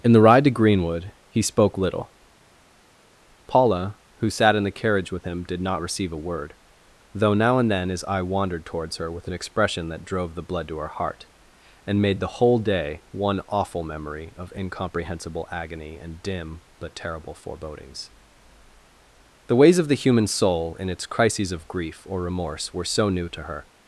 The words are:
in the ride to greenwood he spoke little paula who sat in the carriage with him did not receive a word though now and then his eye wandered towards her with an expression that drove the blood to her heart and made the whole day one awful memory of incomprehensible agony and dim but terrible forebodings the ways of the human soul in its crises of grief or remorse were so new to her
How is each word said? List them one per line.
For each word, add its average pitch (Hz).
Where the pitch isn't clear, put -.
in 117
the 113
ride 120
to 143
greenwood 95
he 110
spoke -
little 92
paula 101
who 110
sat 107
in 104
the 98
carriage 101
with 90
him 90
did 87
not 92
receive 87
a 80
word 78
though 104
now 117
and 117
then 92
his 92
eye 95
wandered 92
towards 82
her 82
with 85
an 92
expression 90
that 80
drove 90
the 85
blood 82
to 80
her 76
heart -
and 101
made 98
the 92
whole 120
day 90
one 98
awful 92
memory 78
of 90
incomprehensible 85
agony 80
and 82
dim 82
but -
terrible 80
forebodings 73
the 120
ways 165
of 160
the 143
human 117
soul 82
in 95
its 90
crises 104
of 85
grief 82
or 92
remorse 87
were 87
so 107
new 90
to 78
her 73